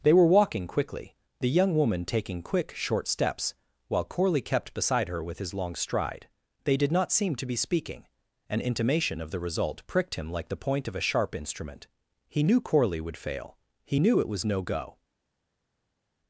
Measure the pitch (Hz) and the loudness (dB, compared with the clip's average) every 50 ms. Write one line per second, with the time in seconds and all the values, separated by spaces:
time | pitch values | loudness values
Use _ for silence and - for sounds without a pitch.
0 | - 147 165 185 175 165 180 202 208 - - 104 90 85 - 143 143 - - 64 | 6 8 8 8 8 8 8 6 6 4 0 -6 -6 -2 -2 -2 -2 -2 -6 -10
1 | 57 - _ _ _ _ _ _ 127 123 139 170 190 196 170 156 151 120 95 87 | -10 -12 _ _ _ _ _ _ 0 2 4 4 4 4 4 2 2 2 2 0
2 | 90 - - 113 - - 90 87 85 - - 185 - - - - - - 117 98 | -2 -2 -2 -2 -2 -2 -6 -6 -4 -2 -2 -2 -2 -4 -8 -8 -2 0 0 0
3 | - - - - 135 92 - - - - - _ _ _ _ _ _ _ 107 92 | 0 -4 -2 0 0 -2 0 -2 -6 -8 -8 _ _ _ _ _ _ _ -2 -2
4 | - - - - 185 190 170 139 - - 131 120 - - - 107 - - 131 123 | -2 -2 -2 0 2 2 2 0 0 0 -2 -2 -2 -4 -6 -4 -2 0 0 0
5 | 110 82 90 85 82 85 82 - 101 87 95 98 92 87 85 - - - - 107 | 0 -2 -4 -4 -4 -6 -6 -6 -6 -6 -4 -4 -4 -4 -4 -6 -6 -2 -2 -2
6 | 85 60 50 - - _ _ _ _ _ _ _ _ 147 139 131 143 139 160 180 | -2 -2 -6 -10 -16 _ _ _ _ _ _ _ _ 0 2 2 2 2 2 0
7 | 180 - - - 208 190 143 - 135 123 123 117 - - 180 165 - - 73 - | 0 0 0 0 0 0 -2 -4 -4 -4 -4 -4 -2 -2 -2 -2 -2 -4 -12 -12
8 | - _ _ _ _ _ _ _ _ _ - 107 - 123 117 - 113 120 147 170 | -16 _ _ _ _ _ _ _ _ _ -2 0 0 0 0 2 2 2 2 2
9 | 156 - - 78 82 80 92 87 87 87 80 113 92 76 73 - - - - 180 | 0 -2 -4 -4 -4 -4 -4 -4 -4 -2 -2 0 -2 -2 -2 -6 -14 -2 -2 -2
10 | 180 _ - - 78 80 85 85 82 _ 98 - - 135 135 143 135 - 90 90 | -2 _ -6 -8 -6 -4 -4 -6 -4 _ -8 -6 -2 -2 -2 -2 -4 -4 -6 -4
11 | - - - 127 107 - - 85 73 - - - 85 73 71 - - _ _ _ | -4 -2 0 0 -2 -2 -4 -8 -8 -8 -8 -8 -10 -10 -10 -14 -20 _ _ _
12 | _ _ _ _ _ _ - 147 147 165 240 247 - - - 147 127 101 85 80 | _ _ _ _ _ _ -2 0 2 4 4 2 2 2 2 4 4 4 0 -2
13 | 80 82 76 - - - 69 65 58 - - _ _ _ _ _ _ - 143 143 | -4 -6 -8 -8 -8 -8 -6 -6 -8 -12 -18 _ _ _ _ _ _ -2 0 2
14 | 156 220 247 170 104 - 107 92 - 107 101 95 92 - 87 78 - - - _ | 4 4 4 2 0 0 -4 -4 -2 -2 -2 -2 -2 -2 -4 -4 -6 -8 -16 _
15 | _ _ _ _ _ _ _ _ _ _ _ _ _ _ _ _ _ _ _ _ | _ _ _ _ _ _ _ _ _ _ _ _ _ _ _ _ _ _ _ _
16 | _ _ _ _ _ | _ _ _ _ _